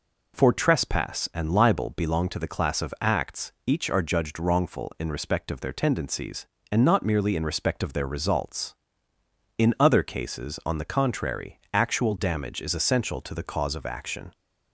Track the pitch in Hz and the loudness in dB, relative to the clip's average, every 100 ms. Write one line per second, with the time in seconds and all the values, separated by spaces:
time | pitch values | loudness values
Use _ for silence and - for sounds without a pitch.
0 | _ _ _ - 127 - - 160 - 85 | _ _ _ 4 4 6 2 2 2 0
1 | - - - - 80 92 117 87 57 - | 0 -6 -6 -4 0 4 6 4 -2 -2
2 | 80 82 90 - 76 - 80 - 73 - | 0 2 0 -2 -6 -2 -2 0 -6 -2
3 | 107 101 - - - _ - - - 95 | 0 0 -2 -10 -14 _ -2 -2 0 0
4 | 82 85 78 - 87 87 90 - 52 - | 2 0 -2 -2 2 2 0 -4 -10 -4
5 | 80 73 - 90 - 82 67 - 151 113 | -4 -4 -2 -2 -2 -6 -6 -2 0 0
6 | 69 - 57 50 - _ _ 110 135 190 | -2 -6 -8 -10 -16 _ _ 4 4 4
7 | 107 107 101 85 78 - - - 78 73 | 2 2 2 0 0 0 -2 -2 -4 -2
8 | 69 73 85 82 - - - _ _ _ | -4 -2 0 -2 -2 -10 -12 _ _ _
9 | _ _ _ _ _ - 113 - 147 117 | _ _ _ _ _ 2 2 6 6 6
10 | 78 67 58 - 65 76 - 80 71 - | 2 -6 -6 -6 -8 -6 -4 -4 -2 0
11 | 135 - 69 53 50 - _ 101 117 - | 0 -2 -4 -4 -10 -16 _ 0 0 0
12 | 110 98 95 80 64 - 87 85 - 127 | 0 0 -2 -2 -6 -8 -6 -4 0 0
13 | 113 69 - 78 - 78 71 76 62 60 | 0 -6 -6 -8 -4 -2 -2 -4 -6 -8
14 | - - 67 _ _ _ _ | -8 -10 -12 _ _ _ _